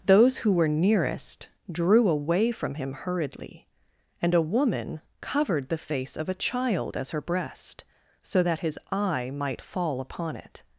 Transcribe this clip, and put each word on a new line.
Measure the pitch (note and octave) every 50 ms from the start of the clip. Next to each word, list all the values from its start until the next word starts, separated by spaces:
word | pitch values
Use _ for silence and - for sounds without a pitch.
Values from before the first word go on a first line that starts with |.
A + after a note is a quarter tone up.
| _
Those | - F#3+ G3+ A#3 C4 B3+
who | - - G#3+
were | F#3+ F3 E3
nearest | D3+ D3+ D3+ E3+ G3+ A3 G3 C#3+ A2+ - - - - - _ - - _ _ _ -
drew | D#3 F3 E3+ F3 G#3 A#3+ A#3+ G3
away | D#3 D3 D3 D3+ E3+ F#3 A3 A#3+
from | A3+ - - C3+ C#3
him | D#3 C3+ C#3 C3+
hurriedly, | - - F3+ F3+ F3+ D#3 C3+ - - - - - - _ _ _ _ _ _ _ _ _ _ _ _
and | - F3 F3
a | E3+
woman | D#3+ D#3 F#3 B3 D4 B3 D#3 A#2+ A2 - D3+ D#3 _ _ _ _
covered | - - - C#4+ D4+ - F3+ D3 C3 C3
the | E3
face | D#3+ - - D3+ C3 C3 - -
of | - D#3
a | F3 F#3
child | - - - - B3 B3+ B3+ G#3 C#3+ A#2+ - -
as | G#2 C3+ -
her | - D3+
breast | D3+ - F3 F#3 D#3+ C3+ - - - - - - - _ _ _ _ _ _ _
so | _ - - F#3+ F3
that | F3 E3 -
his | - D#3+ D3+ - _ _
eye | F#3+ G3 G#3 F#3+ D#3+ B2+ B2 B2+
might | C#3 C#3+ C#3+ C#3 C3 -
fall | - - - F#3+ F3+ D#3+ C#3 B2+
upon | C3 _ - - E3+ D#3+ C3
it. | G#2 - - _ - - _ _